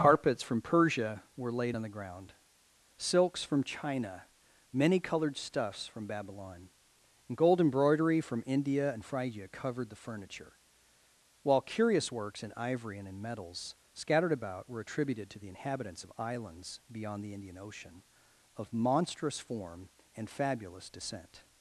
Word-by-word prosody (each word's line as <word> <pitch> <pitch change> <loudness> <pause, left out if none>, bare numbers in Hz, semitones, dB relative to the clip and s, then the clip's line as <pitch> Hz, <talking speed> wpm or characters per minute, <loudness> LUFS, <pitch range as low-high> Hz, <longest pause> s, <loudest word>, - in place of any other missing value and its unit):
Carpets 145 -4 +8
from 115 -4 -1
Persia 130 - +4 0.2
were 120 -3 -4
laid 120 -1 -1
on 115 - -3
the 110 - -6
ground, 95 -2 -12 0.6
silks 180 -1 +4
from 140 -3 +2
China, 120 - -5 0.4
many 155 +8 +5
colored 160 -4 0
stuffs - - -3
from 110 -2 -10
Babylon, 95 -3 -10 0.6
and 125 - -7
gold 175 +5 +8
embroidery 155 +2 +6
from 120 -6 -5
India 140 +1 +2
and 110 -3 -10
Phrygia 125 -8 -5
covered 125 +1 -5
the 105 - -16
furniture; 105 -5 -12 0.9
while 135 -2 +7
curious 225 - +3
works 105 -1 -7
in 105 - -11
ivory 115 -3 -4
and 100 -1 -12
in 95 +1 -12
metals, 95 -7 -8 0.2
scattered 160 +2 +3
about, 100 -9 -3
were 120 -2 -8
attributed 110 -1 -3
to 105 - -14
the 100 -1 -14
inhabitants 125 +7 -7
of - - -19
islands 105 -7 -7
beyond 105 -2 -7
the 105 - -10
Indian 100 -2 -13
ocean, 100 +2 -14 0.5
of - - -9
monstrous 135 +5 +2
form 95 -5 -9 0.3
and 110 -2 -8
fabulous 105 -10 -4
descent. - - -10
115 Hz, 145 wpm, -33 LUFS, 100-140 Hz, 0.9 s, Carpets